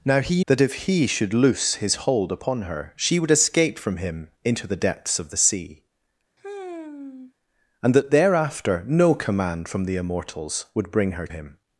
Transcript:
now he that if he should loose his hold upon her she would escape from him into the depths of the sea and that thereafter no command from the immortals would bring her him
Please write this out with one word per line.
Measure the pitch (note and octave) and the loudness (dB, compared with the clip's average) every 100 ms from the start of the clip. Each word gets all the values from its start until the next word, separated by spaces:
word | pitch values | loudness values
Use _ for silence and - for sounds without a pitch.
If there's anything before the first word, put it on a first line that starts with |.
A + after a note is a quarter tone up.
now | - C3+ | 2 2
he | B2+ F3 F#3 | 2 0 4
that | C3 | 4
if | C3+ - - | 4 2 0
he | F#3 A#2+ | 2 2
should | - G2+ | 0 0
loose | A2+ C3+ A2+ - - | 4 4 4 -2 -2
his | G2+ - | -2 -2
hold | - B2 F2+ | 0 0 0
upon | F#2+ - B2 | -4 -4 -4
her | F2+ D#2 D2+ - | -6 -8 -10 -6
she | - F3 | -2 0
would | D#3+ | 4
escape | D3+ - E3 D#3+ - | 4 4 2 2 0
from | A2 F2+ | -4 -2
him | F#2 E2 D#2 _ | -4 -6 -12 _
into | A#2+ A#2 F#2+ | -2 -2 -2
the | F#2+ | -2
depths | G2 - - - | 0 -2 -4 -6
of | D#2 | -4
the | - | 0
sea | - G2+ D#2+ D#2 _ _ _ _ _ _ G4 G4+ F#4 E4+ D#4 C#4+ C#4 C4 B3+ _ _ _ _ _ | 0 0 -8 -16 _ _ _ _ _ _ -14 -12 -12 -12 -14 -14 -14 -16 -20 _ _ _ _ _
and | A#2+ | 4
that | C3 C3+ | 4 4
thereafter | C#3+ F#3+ F3 D3+ - - F2 G2+ | 4 4 2 0 -4 -2 -2 0
no | E3 F3 | 4 4
command | D#3+ - G2 F#2 E2+ E2 | 4 0 0 0 -4 -6
from | G2+ F#2 | -4 -2
the | F#2 | -2
immortals | F2+ F2 E2 F2 D#2 - - | -2 -4 -6 -10 -8 -10 -4
would | A2+ F#2 | -4 0
bring | A2 F#2+ | 0 0
her | F2 D#2+ | -2 -8
him | E2 D2 D2 _ | -10 -14 -20 _